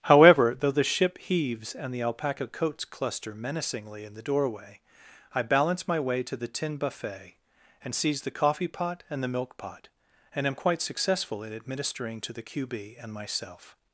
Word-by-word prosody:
However, 145 -5 +11
though 140 0 +3
the 140 +1 +3
ship 180 +5 +2
heaves 125 -11 -2
and 130 -1 -7
the 125 - -4
alpaca 135 +3 -2
coats 155 +5 -3
cluster 110 -1 -5
menacingly 110 -4 -5
in 105 0 -14
the 110 - -13
doorway, 110 -8 -2 0.5
I - - +1
balance 145 +9 +2
my 170 -2 +1
way 125 -3 -1
to 130 - -6
the 120 -2 -6
tin 150 +5 -4
buffet 95 -10 -6 0.5
and - - -8
seize 150 -3 +1
the - - -6
coffee 150 +4 +1
pot 175 +1 -5
and 145 -4 -5
the - - 0
milk 125 0 -4
pot, - - -13 0.5
and 140 -1 +1
am 135 - -1
quite 175 +2 +1
successful 185 - -1
in 110 0 -10
administering 125 -1 -5
to 115 - -6
the 115 - -9
q 130 +4 -6
b 115 -3 -9
and 115 -2 -11
myself. 105 -1 -7
130 Hz, 185 wpm, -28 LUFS, 115-150 Hz, 0.5 s, However